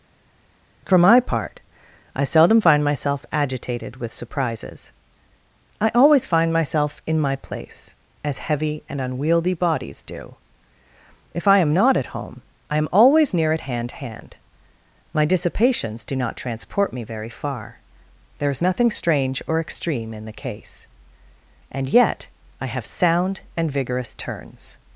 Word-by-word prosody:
For 185 - +4
my 200 +8 +8
part, 250 - -4 0.5
I 140 - 0
seldom 165 +10 +6
find 150 -8 +5
myself 140 0 -1
agitated 130 -5 -3
with 120 -1 -7
surprises; 120 -1 -4 0.9
I 220 +1 +2
always 280 +2 +6
find 165 -1 +2
myself 150 -2 -1
in 160 0 0
my 135 -2 0
place, 135 - -7 0.3
as 145 +2 -4
heavy 150 0 -1
and 140 - -5
unwieldy 160 +8 0
bodies 165 - -2
do; - - -11 1.0
if 175 +4 -4
I 195 0 +7
am 155 -4 +2
not 240 +11 +4
at - - -4
home, - - -10 0.3
I 150 - 0
am 155 0 0
always 270 - +6
near 160 -3 +2
at 160 - -3
hand 120 -2 -4
hand; 120 -6 -11 0.8
my 155 - +3
dissipations 175 - +1
do 135 - -4
not 125 -3 -2
transport 125 - -3
me 125 -2 -5
very 110 0 -8
far; 130 -2 -7 0.6
there 145 0 0
is 140 - -2
nothing 185 +7 +2
strange 135 -9 +2
or 160 0 0
extreme 120 -9 -1
in 110 0 -10
the 110 - -10
case; - - -6 0.8
and 135 0 -4
yet 245 +8 +4 0.3
I - - -4
have - - -5
sound 180 +2 +2
and 165 -3 -1
vigorous 125 -3 -1
turns. - - -8
150 Hz, 145 wpm, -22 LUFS, 130-175 Hz, 1.0 s, my